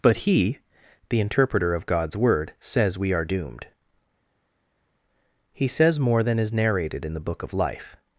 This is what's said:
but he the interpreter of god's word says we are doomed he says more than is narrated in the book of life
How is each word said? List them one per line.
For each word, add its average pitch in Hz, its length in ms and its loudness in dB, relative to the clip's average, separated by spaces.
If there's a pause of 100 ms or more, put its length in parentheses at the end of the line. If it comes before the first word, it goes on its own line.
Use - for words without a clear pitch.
but - 160 4
he 135 400 0 (520)
the 113 100 0
interpreter 101 560 2
of 85 100 -4
god's 82 320 -2
word 98 420 2
says 98 380 0
we 95 160 0
are 82 120 0
doomed 80 420 -6 (1900)
he 135 140 -2
says 156 320 2
more 117 240 2
than 113 160 0
is 110 120 -2
narrated 92 520 -2
in 78 100 -6
the 80 60 -6
book 82 240 -6
of - 100 -10
life 85 420 -4 (220)